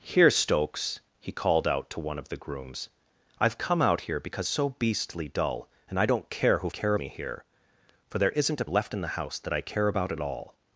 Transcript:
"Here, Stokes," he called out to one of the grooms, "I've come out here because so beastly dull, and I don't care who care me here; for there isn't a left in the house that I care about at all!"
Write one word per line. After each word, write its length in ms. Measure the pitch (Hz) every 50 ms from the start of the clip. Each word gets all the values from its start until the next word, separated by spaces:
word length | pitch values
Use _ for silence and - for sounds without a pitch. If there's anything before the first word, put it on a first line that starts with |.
| _
"Here, 280 | - - 180 175 147
Stokes," 680 | - - - - 90 76 76 - - - - - - - _ _ _ _
he 120 | - -
called 360 | - - - 95 82 82 78
out 240 | 80 69 69 69 _
to 80 | - -
one 180 | 76 76 73
of 120 | 73 71 -
the 60 | 85
grooms, 540 | 76 - - 71 67 67 65 65 - - - _ _ _ _ _ _ _ _ _ _
"I've 200 | 110 117 - -
come 240 | - - 180 170 143
out 180 | 104 87 -
here 180 | - - 80 73
because 300 | - - - - 95
so 260 | - - - 143 143 131 _
beastly 500 | 117 113 107 - - - - 85 78 71
dull, 400 | _ - 80 69 64 57 - _ _ _ _ -
and 80 | 92 92
I 80 | 104
don't 240 | 110 127 107 - _
care 280 | - - - 120 - -
who 100 | - 85
care 260 | - - - 107 104
me 100 | 95 71
here; 380 | 71 - - 73 65 58 - - _ _ _ _ _ _ _ _ _ _ _ _ _
for 100 | - 95
there 120 | 98 95
isn't 280 | - 147 139 - 156 -
a 60 | 120
left 260 | - 85 101 107 - -
in 60 | 104
the 80 | 90 - -
house 240 | - 76 73 - -
that 140 | - - 78
I 80 | 76
care 260 | - - - 107 104
about 240 | 104 98 101 92 95
at 80 | 82 76
all!" 340 | 73 71 67 57 - - _ _ _ _ _